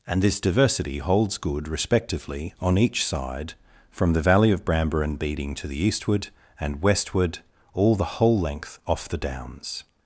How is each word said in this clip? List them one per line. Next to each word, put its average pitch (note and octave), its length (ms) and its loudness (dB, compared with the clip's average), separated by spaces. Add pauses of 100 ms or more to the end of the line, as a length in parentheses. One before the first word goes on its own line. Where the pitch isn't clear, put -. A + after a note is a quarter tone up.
And F2+ 140 2
this G2 180 2
diversity F2 580 2
holds F#2 400 0
good D2+ 300 -4
respectively D#2 920 -2
on F#2 180 2
each A#2 280 2
side C2+ 480 -6 (380)
from E2+ 220 2
the D#2+ 80 2
valley G2 300 6
of F#2 140 0
Bramber D#2+ 380 2
and D2+ 160 -4
Beeding C#2+ 360 -4
to - 120 -10
the C#2+ 140 -6
eastward, G#2 480 0 (300)
and D2 220 -4
westward F#2 580 0 (340)
all G#2 220 4
the F#2+ 80 -2
whole A#2 360 2
length D2 480 -6
off E2+ 220 -2
the - 80 -4
downs. C2 680 -10 (220)